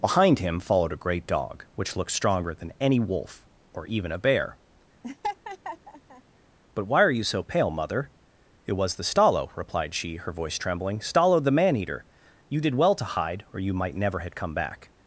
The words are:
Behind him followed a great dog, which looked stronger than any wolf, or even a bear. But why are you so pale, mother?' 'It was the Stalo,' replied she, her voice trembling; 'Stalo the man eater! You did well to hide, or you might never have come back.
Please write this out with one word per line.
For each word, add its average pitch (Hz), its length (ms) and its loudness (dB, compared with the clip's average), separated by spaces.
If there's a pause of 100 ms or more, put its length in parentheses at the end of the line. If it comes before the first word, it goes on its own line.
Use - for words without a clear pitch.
Behind 180 380 6
him 87 200 -2
followed 87 320 2
a 80 60 -6
great 87 300 -2
dog, - 380 -4 (100)
which - 200 -6
looked - 160 -4
stronger 90 440 0
than 85 240 -12
any 135 200 2
wolf, 92 460 -4 (260)
or 80 140 -12
even 101 260 -4
a 85 60 -4
bear. 104 400 0 (2250)
But 101 140 -4
why 147 140 4
are 185 100 6
you 117 100 0
so 98 220 -2
pale, 135 260 0
mother?' 80 400 -4 (560)
'It 104 60 -2
was 95 240 0
the 85 80 -8
Stalo,' 120 520 4
replied 80 380 -4
she, 82 220 -6
her 87 160 -8
voice 80 260 -6
trembling; 92 420 -4
'Stalo 170 400 4
the 135 120 2
man 165 240 4
eater! 76 280 -4 (460)
You 147 100 -2
did 147 140 0
well 175 220 4
to - 80 -6
hide, 87 400 -4 (100)
or 98 60 -6
you 98 120 0
might 92 240 -2
never 95 240 0
have 87 140 -8
come 82 200 -6
back. - 360 -6 (160)